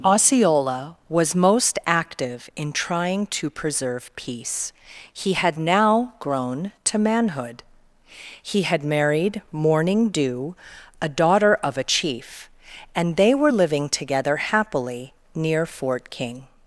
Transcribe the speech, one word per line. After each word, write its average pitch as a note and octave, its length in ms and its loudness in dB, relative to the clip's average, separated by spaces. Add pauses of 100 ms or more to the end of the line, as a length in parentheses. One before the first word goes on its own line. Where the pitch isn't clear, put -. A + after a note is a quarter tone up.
Osceola D#3+ 920 2 (140)
was E3 260 0
most F#3+ 500 4
active C#3+ 680 -4
in D3+ 160 -6
trying F3+ 560 -4
to - 220 -6
preserve C3 680 -6
peace. - 580 -8 (400)
He G3 200 -4
had D#3+ 260 0
now G#3+ 640 2
grown C3+ 520 -4 (140)
to - 120 -2
manhood. G#3+ 680 -2 (760)
He G3+ 200 0
had D#3 220 0
married D3+ 580 0 (100)
Morning D#3+ 560 2
Dew, C#3+ 480 -2 (460)
a E3 60 -2
daughter F#3 540 4
of C#3+ 140 -2
a C3 80 -4
chief, - 640 -6 (480)
and E3+ 200 0
they G#3 180 6
were C#4+ 180 4
living D#3 400 2
together C#3 460 -2
happily B2+ 800 -2 (200)
near D#3+ 320 0
Fort B2+ 440 -4
King. B2+ 340 -8 (240)